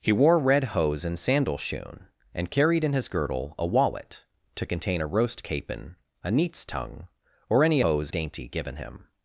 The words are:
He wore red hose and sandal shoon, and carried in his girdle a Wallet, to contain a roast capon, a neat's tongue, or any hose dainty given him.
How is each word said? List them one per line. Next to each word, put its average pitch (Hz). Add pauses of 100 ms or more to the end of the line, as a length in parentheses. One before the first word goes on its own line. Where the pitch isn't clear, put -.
He -
wore 147
red 131
hose 76
and 85
sandal 127
shoon, - (260)
and 87
carried 160
in 143
his 139
girdle 71
a 87
Wallet, 95 (300)
to 95
contain 90
a 78
roast 107
capon, 69 (280)
a 90
neat's 165
tongue, 64 (420)
or 127
any 156
hose 76
dainty 76
given 69
him. 62 (160)